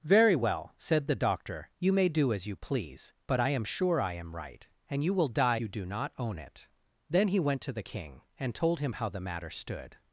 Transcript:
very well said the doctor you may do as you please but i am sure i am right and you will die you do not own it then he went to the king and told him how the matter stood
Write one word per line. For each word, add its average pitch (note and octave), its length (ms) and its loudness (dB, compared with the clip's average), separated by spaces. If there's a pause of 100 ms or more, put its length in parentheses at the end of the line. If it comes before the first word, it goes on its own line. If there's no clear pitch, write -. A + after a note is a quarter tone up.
very G3+ 320 6
well F#2+ 440 0
said D3+ 280 0
the C#3 80 2
doctor F#2+ 540 -2 (100)
you F#3 140 4
may F#3+ 160 4
do D3 240 2
as F#2+ 140 -4
you G2+ 80 -4
please E2+ 580 -6 (140)
but B2+ 120 2
i A#2+ 100 2
am C3+ 140 0
sure E3+ 380 0
i F#2 120 0
am E2+ 220 -8
right C#2+ 300 -10 (240)
and C#3+ 140 0
you F3 100 2
will F3+ 140 2
die B2 320 2
you A2+ 100 -2
do G2+ 180 -4
not G#2+ 320 -4
own A2+ 200 -4
it - 280 -16 (420)
then F#3+ 200 4
he F#3 120 2
went C#3+ 220 0
to C#3 100 -6
the G#2+ 100 -6
king D2+ 420 -10 (160)
and B2+ 160 -2
told E3 260 0
him C3 140 -2
how A2 140 -2
the F#2 120 -6
matter E2+ 300 -6
stood C#2+ 460 -8 (160)